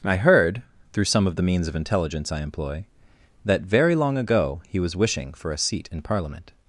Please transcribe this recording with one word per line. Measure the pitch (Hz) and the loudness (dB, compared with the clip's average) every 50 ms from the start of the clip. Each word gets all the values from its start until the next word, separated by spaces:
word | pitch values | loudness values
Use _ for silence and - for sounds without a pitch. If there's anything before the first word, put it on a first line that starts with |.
| - | 0
I | 101 95 | 0 0
heard, | 92 113 175 185 131 87 82 98 120 - _ _ - - _ - | 2 6 6 6 6 6 4 0 -4 -14 _ _ -20 -20 _ -2
through | 107 101 | -2 0
some | - - 110 98 | 2 2 4 2
of | 95 82 | 2 2
the | 92 90 | 2 0
means | 90 92 90 85 | 2 2 2 0
of | 82 73 | -2 -2
intelligence | 80 76 - 107 95 82 76 82 76 73 - | -4 -2 0 0 0 0 0 -4 -6 -6 -6
I | 82 76 | -6 -6
employ, | 76 73 - - 76 69 71 80 101 _ _ _ - - _ _ _ _ _ _ - | -6 -6 -6 -6 -6 -6 -6 -8 -10 _ _ _ -20 -20 _ _ _ _ _ _ 0
that | 104 95 - | 0 0 0
very | - 95 104 123 156 170 170 | 2 2 2 4 4 4 2
long | 156 147 139 139 135 | 2 0 0 0 -2
ago | 120 - 117 107 78 69 71 82 - _ | 0 2 2 2 2 0 -4 -8 -12 _
he | - 95 | -2 -2
was | 90 85 82 | -2 -2 0
wishing | 90 107 110 - - 67 67 80 | 0 0 0 0 -4 -8 -10 -14
for | - - 82 | -8 -6 -6
a | 76 - | -4 -4
seat | - - - 85 - - | -4 -4 -4 -6 -8 -8
in | - 80 | -10 -10
Parliament." | - - 110 101 82 73 73 78 - - _ _ _ | -4 -4 -4 -4 -2 -6 -10 -12 -16 -20 _ _ _